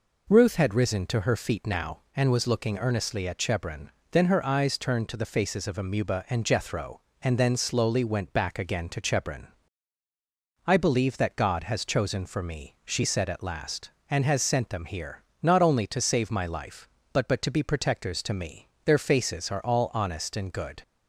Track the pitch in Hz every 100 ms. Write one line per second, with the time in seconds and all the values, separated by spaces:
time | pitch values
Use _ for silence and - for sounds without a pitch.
0 | _ _ - 208 240 - 135 107 123 104
1 | 90 117 95 113 - 113 - 90 80 80
2 | _ - 135 123 120 110 110 98 123 117
3 | - 107 90 87 - 110 85 73 71 _
4 | _ 170 180 185 127 139 139 - - 120
5 | 107 107 110 117 101 104 104 95 95 104
6 | 98 92 - 120 107 120 - 85 65 -
7 | _ _ 131 120 123 123 - 123 113 120
8 | 117 107 92 - 92 - 87 90 87 -
9 | - 104 - 71 - _ _ _ _ _
10 | _ _ _ _ _ _ - 185 175 127
11 | 131 - 113 - 104 85 - 110 - 131
12 | 101 98 90 104 87 78 71 _ - -
13 | - - 98 85 92 82 - - - _
14 | _ 143 139 139 - 139 113 90 80 95
15 | 73 - _ _ 151 180 170 131 101 127
16 | - 127 110 104 87 82 67 - - _
17 | _ 139 120 131 - 151 139 147 147 120
18 | 95 85 - 98 82 - _ _ - 151
19 | - 135 - - - 98 120 120 120 113
20 | 98 78 - 110 95 95 76 - - _